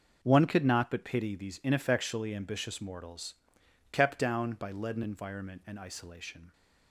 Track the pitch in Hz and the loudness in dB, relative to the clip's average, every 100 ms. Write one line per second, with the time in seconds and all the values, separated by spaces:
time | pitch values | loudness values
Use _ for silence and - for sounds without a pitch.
0 | _ _ 123 139 160 175 139 120 117 120 | _ _ 6 8 8 4 6 4 2 -4
1 | - 120 107 98 98 - 131 139 - 123 | -2 -2 -2 -6 -8 -4 0 2 4 2
2 | - 113 110 104 92 104 - - 98 90 | 2 -4 -4 -6 -6 -6 -6 -8 -8 -8
3 | 85 85 - - _ _ _ _ _ - | -12 -12 -14 -14 _ _ _ _ _ 4
4 | 139 - 127 117 117 110 101 98 110 113 | 4 4 0 0 -2 -4 -8 -6 -6 -4
5 | 110 101 98 98 95 92 - 104 92 - | -6 -6 -8 -8 -10 -12 -14 -12 -12 -12
6 | 87 85 - 85 85 _ _ _ _ | -14 -14 -14 -16 -20 _ _ _ _